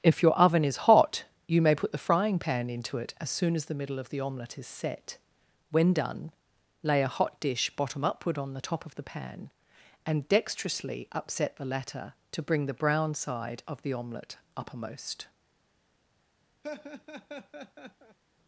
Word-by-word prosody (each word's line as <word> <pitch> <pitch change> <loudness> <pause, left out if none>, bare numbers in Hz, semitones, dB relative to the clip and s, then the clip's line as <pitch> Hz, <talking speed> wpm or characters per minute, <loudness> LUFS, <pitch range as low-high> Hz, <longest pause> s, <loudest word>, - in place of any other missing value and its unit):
If 165 0 +6
your 165 -1 +9
oven 170 -3 +7
is 140 - 0
hot, 225 -1 +8 0.2
you 170 0 +5
may 155 -1 +7
put 145 - -3
the 150 - -3
frying 180 +4 +2
pan 125 -5 -2
into 120 -2 -5
it 120 - -6
as 155 -4 -5
soon 170 -3 +1
as 155 -3 -2
the 155 - -5
middle 140 -1 -5
of 130 -2 -9
the 140 - -5
omelette 135 -3 -6
is - - -10
set. - - -7 0.5
When 165 +3 +5
done, 155 0 -3 0.5
lay 145 -2 +3
a - - +1
hot 125 - -1
dish 130 -5 0
bottom 140 0 -3
upward 165 0 -1
on 135 -1 -5
the 135 - -8
top 165 +4 -5
of 155 - -15
the - - -9
pan, 65 -1 -11 0.5
and 150 -3 -1
dexterously 205 +7 0
upset - - -3
the 140 - -8
latter 135 +1 -6 0.2
to - - -4
bring 155 -2 0
the 140 - -4
brown 155 +2 +1
side 120 -4 -5
of 150 -5 -9
the 140 - -2
omelette 120 -1 -9 0.2
uppermost. - - -9
145 Hz, 165 wpm, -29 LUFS, 130-160 Hz, 0.5 s, your